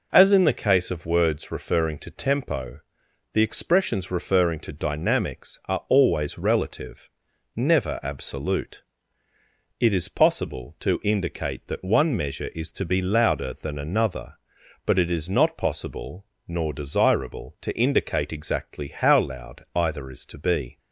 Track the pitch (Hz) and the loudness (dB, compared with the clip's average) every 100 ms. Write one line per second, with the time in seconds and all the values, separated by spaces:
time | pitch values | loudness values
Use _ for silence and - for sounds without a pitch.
0 | _ 156 196 196 175 - - 92 - 85 | _ 6 6 6 4 2 2 2 2 -6
1 | 85 85 82 80 - 78 - 85 80 76 | 2 4 4 2 -6 -10 0 0 0 -4
2 | - - 139 143 - 67 64 62 _ _ | -10 -6 -2 -2 -2 -6 -6 -12 _ _
3 | _ _ _ 104 107 - - 185 - 101 | _ _ _ 0 2 0 2 2 2 -4
4 | 90 90 - 92 87 82 - 76 80 76 | -2 -4 2 4 4 0 -8 -4 -4 -2
5 | 92 127 82 64 - - - 95 _ 135 | 0 0 -2 -6 -12 -12 -4 -4 _ 4
6 | 123 78 73 - 95 113 76 - 64 57 | 6 2 -2 -2 0 0 0 -6 -12 -12
7 | - _ _ _ _ - 135 165 - 67 | -20 _ _ _ _ -2 2 2 0 -4
8 | 69 71 - 69 78 95 - - _ _ | -6 -6 -8 -4 -2 -2 -4 -16 _ _
9 | _ _ _ _ _ _ _ _ 117 98 | _ _ _ _ _ _ _ _ 2 2
10 | - - 160 - 98 67 62 - 101 87 | -2 4 4 4 -6 -6 -10 -4 -2 0
11 | 104 107 85 - 73 67 - 78 92 117 | 0 0 -2 -4 -6 -6 -8 -6 2 2
12 | 160 110 71 - 71 82 80 - 87 92 | 2 0 -2 -4 -6 -6 -8 -6 -2 0
13 | 92 110 110 76 65 62 - 73 76 101 | 2 2 2 0 -4 -6 -6 -4 -2 0
14 | 110 73 58 - _ _ - - - 95 | 0 -2 -12 -18 _ _ -20 -8 0 2
15 | 85 85 80 104 160 - 82 73 76 65 | 2 0 0 2 2 2 -2 -2 -8 -8
16 | 60 87 _ _ - 85 80 71 71 101 | -10 -12 _ _ -6 -2 -2 -4 -4 2
17 | 120 98 64 60 62 _ - - 127 113 | 2 2 -2 -10 -12 _ -8 0 2 2
18 | - 80 76 76 - 73 - - 71 - | 0 -4 -2 -6 -4 -4 -4 -8 -8 0
19 | 135 139 78 64 60 60 - 87 82 76 | 2 4 2 -6 -12 -16 -6 -2 -2 -2
20 | 67 65 - 76 90 82 62 - _ | -10 -12 -12 -4 0 0 -2 -14 _